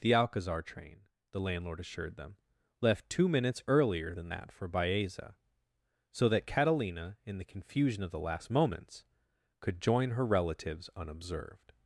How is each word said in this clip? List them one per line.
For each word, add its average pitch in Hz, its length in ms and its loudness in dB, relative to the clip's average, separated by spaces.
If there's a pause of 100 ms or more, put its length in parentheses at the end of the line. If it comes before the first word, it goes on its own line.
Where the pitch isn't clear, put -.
The 117 140 4
Alcazar 92 480 0
train, - 400 -16 (260)
the 98 100 -6
landlord 87 400 -2
assured 85 380 -8
them, 73 200 -14 (440)
left 110 260 4
two 185 220 4
minutes 127 380 2
earlier 92 480 2
than 85 180 -8
that 87 240 -8
for 95 160 -8
Baeza, 92 680 -2 (760)
so 120 180 2
that 107 180 2
Catalina, 104 760 0
in 98 140 -6
the 92 80 -8
confusion 110 560 0
of 87 80 -4
the 78 80 -6
last 82 320 -4
moments, 127 560 0 (540)
could 90 200 -4
join 123 300 2
her 120 160 0
relatives 82 720 0
unobserved. 82 760 -10 (120)